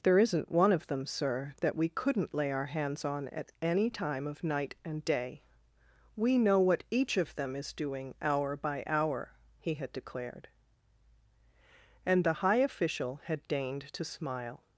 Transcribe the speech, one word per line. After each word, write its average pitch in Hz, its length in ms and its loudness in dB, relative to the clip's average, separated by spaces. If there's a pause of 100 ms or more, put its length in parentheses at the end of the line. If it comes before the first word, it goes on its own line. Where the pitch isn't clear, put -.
"There 185 140 6
isn't 202 340 2
one 185 200 6
of 165 160 2
them, 135 180 -2
sir, 139 560 -2
that 160 140 0
we 160 120 0
couldn't 233 460 -2
lay 143 180 0
our 135 160 -2
hands 147 380 -4
on 143 220 -4
at - 240 -10 (100)
any 180 280 2
time 147 360 -4
of 147 180 -6
night 143 400 0
and 156 220 -6
day. 127 380 -2 (720)
We 247 220 2
know 202 220 6
what 185 300 4
each 254 280 0
of 175 180 -2
them 135 200 -4
is 139 160 -8
doing 135 500 -6
hour 143 340 2
by 143 320 -4
hour," 151 460 0 (260)
he 160 160 -2
had 139 180 -8
declared. - 540 -8 (1600)
And 185 180 4
the 165 100 2
high 196 240 2
official 156 680 -2
had 156 220 -4
deigned 139 480 -4
to 165 120 -6
smile. 127 580 -8 (160)